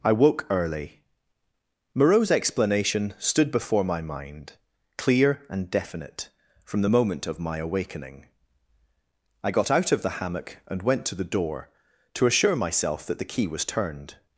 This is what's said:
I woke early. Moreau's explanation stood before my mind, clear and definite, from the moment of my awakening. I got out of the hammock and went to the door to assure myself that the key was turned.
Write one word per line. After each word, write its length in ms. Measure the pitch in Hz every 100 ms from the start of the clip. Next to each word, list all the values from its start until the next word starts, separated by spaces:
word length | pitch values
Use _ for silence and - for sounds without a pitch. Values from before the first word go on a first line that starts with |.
I 100 | 110
woke 340 | 110 147 151 -
early. 520 | 95 85 78 73 - _ _ _ _ _ _ _ _ _
Moreau's 380 | 131 147 214 214
explanation 800 | 143 - - 104 101 101 107 104 -
stood 320 | - - 147
before 320 | 127 - 104
my 180 | 92 82
mind, 520 | 80 69 69 73 71 - _ _ _ -
clear 480 | - 127 139 139 -
and 220 | 98 92
definite, 600 | 98 - 85 71 - - _ _ _
from 160 | - 104
the 80 | 101
moment 400 | 120 113 78 85
of 140 | 78
my 160 | 82 80
awakening. 720 | 82 95 90 80 67 67 - _ _ _ _ _ _ _ _ _ _ _
I 80 | 101
got 200 | 104 101
out 200 | 147 185
of 100 | 113
the 200 | 92 -
hammock 380 | 90 87 - - -
and 140 | 95
went 220 | 104 131 -
to 100 | 92
the 80 |
door 440 | 90 101 82 69 - _ _ _ _
to 140 | - 123
assure 280 | - 202
myself 500 | 156 87 - 80 76 -
that 120 | 85
the 120 | 92
key 160 | - 95
was 180 | 78
turned. 500 | - - 90 73 71 - _